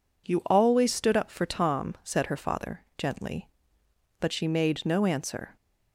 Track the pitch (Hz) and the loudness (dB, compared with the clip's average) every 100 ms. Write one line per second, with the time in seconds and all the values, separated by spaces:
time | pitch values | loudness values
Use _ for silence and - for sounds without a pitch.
0 | _ _ - 180 - 190 233 240 247 - | _ _ -4 -4 4 4 6 6 4 2
1 | 226 214 - - 170 - 170 139 - - | 0 0 -2 -4 -4 0 0 0 -4 -10
2 | - 156 135 143 - - - - _ - | -4 -2 -2 -4 -4 -4 -6 -12 _ -6
3 | 147 - - 170 - _ _ _ _ _ | -6 -4 -6 -8 -10 _ _ _ _ _
4 | _ _ 160 - 160 160 160 151 160 175 | _ _ -4 -2 -2 0 0 0 -2 0
5 | 208 139 - - - _ _ _ _ | 2 0 -6 -10 -12 _ _ _ _